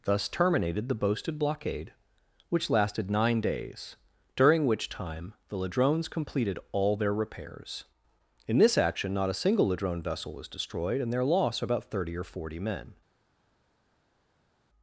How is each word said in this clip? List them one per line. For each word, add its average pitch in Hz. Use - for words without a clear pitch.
Thus 101
terminated 117
the 131
boasted 110
blockade, 143
which -
lasted 104
nine 113
days, 62
during 151
which 113
time 85
the 104
Ladrones 127
completed 120
all 101
their 104
repairs. -
In 117
this 180
action 92
not 98
a 95
single 196
Ladrone 90
vessel 82
was 67
destroyed, 101
and 117
their 127
loss 147
about 113
thirty 85
or 90
forty 80
men. 92